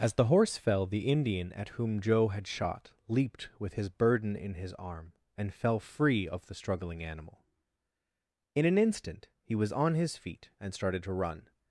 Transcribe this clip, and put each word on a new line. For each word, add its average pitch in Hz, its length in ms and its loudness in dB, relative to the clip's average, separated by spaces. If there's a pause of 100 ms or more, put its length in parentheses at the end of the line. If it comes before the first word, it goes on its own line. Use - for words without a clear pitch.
As 113 140 0
the 120 100 6
horse 185 320 6
fell 98 300 2
the 101 200 -2
Indian 110 460 0
at 101 240 -8
whom 113 220 0
Joe 110 300 4
had 98 180 -6
shot - 480 -6 (120)
leaped 123 520 -2
with 101 140 -6
his 101 180 -4
burden 113 440 2
in 98 200 -8
his 92 180 -10
arm, 82 400 -12 (240)
and 101 160 -4
fell 117 260 0
free 123 480 0
of 90 200 -8
the - 80 -12
struggling 85 480 -6
animal. 80 420 -12 (1080)
In 147 100 4
an 180 140 4
instant 208 500 0 (140)
he - 100 -4
was 107 180 2
on 160 220 2
his 160 240 -2
feet - 320 -12 (100)
and 98 140 -8
started 92 300 -2
to 95 100 -4
run. 90 380 -4 (180)